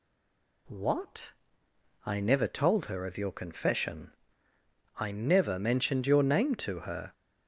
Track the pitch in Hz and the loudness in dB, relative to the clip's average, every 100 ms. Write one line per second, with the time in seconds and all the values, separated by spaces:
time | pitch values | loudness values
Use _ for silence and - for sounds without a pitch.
0 | _ _ _ _ _ _ - 101 101 262 | _ _ _ _ _ _ -16 -4 0 0
1 | 392 - - _ _ _ _ _ _ _ | -4 -14 -18 _ _ _ _ _ _ _
2 | - 101 101 135 110 - 151 208 - 95 | -4 -2 2 2 2 2 2 2 -2 -4
3 | 92 95 101 - 87 - 165 - - 78 | -4 -4 -4 -4 -10 -2 -2 0 -4 -6
4 | 78 _ _ _ _ _ _ _ _ - | -14 _ _ _ _ _ _ _ _ -8
5 | 104 101 120 185 135 92 107 127 - 131 | -6 -2 2 4 4 0 2 0 2 0
6 | 127 143 139 151 285 254 - 87 - 85 | 4 4 6 4 2 -2 -4 -4 -4 -6
7 | 85 _ _ _ | -8 _ _ _